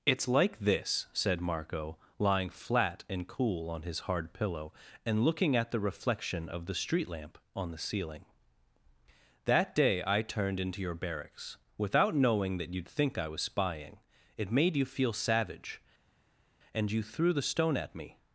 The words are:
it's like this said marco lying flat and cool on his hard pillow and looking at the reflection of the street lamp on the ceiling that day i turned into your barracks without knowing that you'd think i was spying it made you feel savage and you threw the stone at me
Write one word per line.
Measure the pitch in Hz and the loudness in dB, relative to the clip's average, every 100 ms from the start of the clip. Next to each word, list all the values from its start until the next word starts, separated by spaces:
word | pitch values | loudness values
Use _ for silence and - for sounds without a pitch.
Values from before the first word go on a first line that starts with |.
it's | - 131 - | 2 0 4
like | 127 202 - | 4 4 2
this | 101 90 - - - | 2 2 0 -6 -4
said | - 101 87 | -2 0 0
marco | 87 80 78 80 78 82 _ _ | 0 -2 -4 -6 -6 -8 _ _
lying | 101 95 92 | 2 2 0
flat | - - 120 95 87 - | -6 0 2 2 -2 -6
and | 95 90 | -4 -4
cool | - 123 87 82 | -2 0 0 -2
on | 82 | -4
his | 82 80 - | -6 -6 -2
hard | 90 82 | -2 -2
pillow | - 104 82 78 - - - | -4 -2 -2 -8 -12 -20 -8
and | 117 107 | -2 2
looking | 123 - 170 | 2 2 2
at | 123 117 | 2 0
the | 113 | 0
reflection | 101 - - 110 - 87 80 | -2 -2 -2 -2 -2 -4 -4
of | 87 | -6
the | 85 | -4
street | - - 180 - | -4 -2 -2 -2
lamp | 82 76 - _ | -6 -8 -16 _
on | 104 87 | -6 -4
the | 82 | -6
ceiling | - 104 82 78 - _ _ _ _ _ - _ - _ _ _ | -4 -2 -4 -8 -14 _ _ _ _ _ -20 _ -20 _ _ _
that | - 131 190 | 2 4 4
day | - 135 92 | 2 4 4
i | 85 104 | 2 0
turned | 110 110 98 95 | 0 0 0 0
into | 92 95 | -2 -2
your | 90 | -4
barracks | 85 87 78 73 - - - _ - | -4 -4 -4 -8 -12 -14 -14 _ -4
without | 101 147 208 | 2 4 4
knowing | 156 127 110 95 90 | 4 4 4 2 -2
that | 80 | -2
you'd | 90 85 | -4 -4
think | - 147 92 | 0 0 0
i | 80 | -4
was | 80 | -4
spying | - - 95 80 73 87 _ _ _ - | -4 0 0 -2 -10 -16 _ _ _ -6
it | 98 | 0
made | 123 175 | 2 4
you | 151 | 2
feel | 131 - 127 | -2 0 0
savage | 107 - 113 95 - - - _ _ _ _ _ _ _ _ _ | 0 0 2 0 -8 -12 -14 _ _ _ _ _ _ _ _ _
and | 110 104 | -2 0
you | 110 | 0
threw | 107 - 170 | -2 0 2
the | 151 - | 2 0
stone | - 160 123 | 0 2 0
at | 78 | -4
me | 82 73 - _ | -8 -12 -14 _